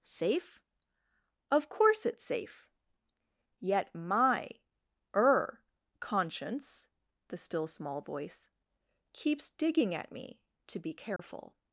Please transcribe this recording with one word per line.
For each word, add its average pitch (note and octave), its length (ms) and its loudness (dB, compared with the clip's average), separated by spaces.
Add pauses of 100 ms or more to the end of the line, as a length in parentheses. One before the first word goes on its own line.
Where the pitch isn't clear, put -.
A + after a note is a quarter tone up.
Safe? - 600 -2 (840)
Of D4 200 4
course G#4+ 360 4
it's - 180 -2
safe. - 500 -6 (880)
Yet G3 340 0
my, G3+ 580 2 (640)
er, A#3 480 4 (360)
conscience, F#3 880 -4 (400)
the - 80 -8
still D#3+ 300 -2
small D3 340 -6
voice, D3 500 -10 (600)
keeps - 380 0
digging D4+ 440 2
at - 180 -6
me - 300 -14 (260)
to - 120 -6
be D#3+ 140 -6
careful. - 680 -10 (140)